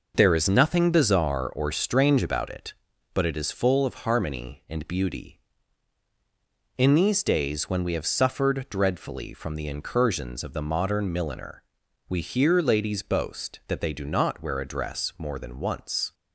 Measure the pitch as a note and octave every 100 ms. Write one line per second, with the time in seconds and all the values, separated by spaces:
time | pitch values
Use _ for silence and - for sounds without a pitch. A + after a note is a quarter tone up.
0 | _ - G2+ D#2+ D#2 G2+ D3+ F3 F3 E3
1 | A2+ F#2+ D#2 C#2 C2 - D2+ - - B2
2 | C#3+ C#3+ E2+ B1 A1+ - - - _ _
3 | _ F#2+ E2 D2 D2 - B2 C3+ C3+ -
4 | A2+ A#2 E2 C2 A#1+ C2+ - D#2 D2+ F2+
5 | F#2+ C#2 G1+ _ _ _ _ _ _ _
6 | _ _ _ _ _ _ _ - C3 D3
7 | G3+ G3+ - E2+ C#2+ D2+ - F#2 F2+ E2
8 | D#2 - C3 - C#3 C3+ C3 G2 F#2+ F2+
9 | - C2 A1 G#1+ D#2+ D#2 D2+ C#2+ - A#2+
10 | B2 D2+ B1+ A#1+ D2 D#2 D2+ D#2+ F#2+ G#2
11 | G2 E2+ D#2+ B1+ G1+ - _ _ _ _
12 | _ F2+ D#2+ B2 D3 F3+ D3 A2 G#2+ G#2
13 | - F#2 B1 - - - - - E2 D2
14 | C#2+ F#2 D#3 - D#2+ C2+ C2+ C#2 A1+ -
15 | - - D2+ C#2 A#1+ B1+ F#2 F#2+ - -
16 | - _ _